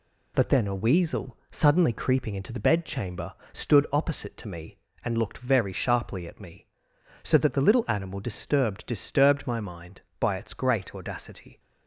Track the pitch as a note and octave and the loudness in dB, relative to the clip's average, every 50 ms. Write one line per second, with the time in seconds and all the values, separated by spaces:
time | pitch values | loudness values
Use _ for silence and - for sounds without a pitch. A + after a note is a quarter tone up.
0 | _ _ _ _ _ _ _ - - - - B2+ G#2 G2+ G2 F#2+ G2+ A2+ C#3 F#3 | _ _ _ _ _ _ _ 0 2 4 2 2 2 0 -2 0 2 4 4 4
1 | F3 D3+ - A2+ - - - _ _ _ - - - D3 D3 F3 F3 B2 A#2 - | 2 0 -2 -4 -4 -6 -14 _ _ _ -4 4 4 4 6 6 2 2 0 -2
2 | - - B2+ C3+ - G#2+ G2+ G2 F#2+ - A2+ A2 - C3 D#3 E3+ E3 - - C3 | 0 0 0 2 0 -4 -6 -6 -6 -6 -8 0 2 2 2 2 0 -6 -6 -4
3 | G2+ F2+ F2+ F2 F2 F#2 - _ - - - - - - D3+ C#3+ C#3 - - D3 | -4 -4 -6 -6 -8 -8 -10 _ -20 -16 -12 -12 2 4 4 4 6 4 -2 0
4 | - - C#3+ - - G#2 _ - - A2 F2+ E2 D#2+ - - _ _ _ _ _ | 0 0 -2 -2 -4 -6 _ -10 -10 -8 -8 -8 -10 -12 -14 _ _ _ _ _
5 | - B2 A#2 A2+ A2+ - - - B2 B2 C3+ B2+ G#2 G2 F#2 - - B2+ A#2+ A#2+ | -6 -2 0 0 0 -2 -4 -14 -2 2 2 2 2 0 -4 -4 0 2 2 2
6 | G#2 - - F#2 F2 D#2+ - - G#2 F2 E2+ - _ _ _ _ _ _ _ _ | 0 -4 -6 -8 -8 -8 -10 -12 -14 -14 -14 -18 _ _ _ _ _ _ _ _
7 | _ _ - - - - - C#3+ C3+ C#3 - C#3 C#3 F3+ A3 B3+ - - A2 G2+ | _ _ -20 -12 0 2 2 4 4 2 0 2 2 4 4 2 2 0 -2 -2
8 | G2 F#2 F#2 G2 G2+ B2 - - - - D3 C#3 B2+ A2 G2 - - - B2 - | -4 -6 -6 -6 -6 -6 -6 -6 -2 0 0 2 2 0 -2 -6 -6 -6 -4 -4
9 | - - _ C#3+ C3+ C#3+ C#3+ C#3 - C3 A#2+ A#2 G#2+ F#2+ F2 E2+ F2 F2+ F#2 - | -4 0 _ 4 4 4 4 2 -2 -4 -4 -4 -4 -6 -8 -12 -14 -16 -18 -20
10 | _ _ _ _ B2+ G#2+ G2 F#2 F#2 - - - C3 C3 A#2+ G2+ F#2+ - - G2 | _ _ _ _ -2 -2 -2 -2 -6 -10 -8 -2 0 0 0 0 -2 -8 -10 -10
11 | F2 G#2 F#2+ F2 - - G2+ - - B2 B2 _ _ _ _ _ _ | -8 -8 -8 -8 -10 -12 -14 -14 -16 -18 -20 _ _ _ _ _ _